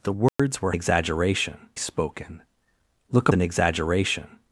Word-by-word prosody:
"The 100 Hz, -, -2 dB
words 130 Hz, +6 st, +1 dB
were 95 Hz, -1 st, 0 dB
exaggeration 85 Hz, +1 st, 0 dB
spoken. -, -, -6 dB, 0.7 s
Look 125 Hz, 0 st, +4 dB
an 90 Hz, -, +3 dB
exaggeration." 85 Hz, +1 st, 0 dB
90 Hz, 105 wpm, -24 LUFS, 85-100 Hz, 0.7 s, Look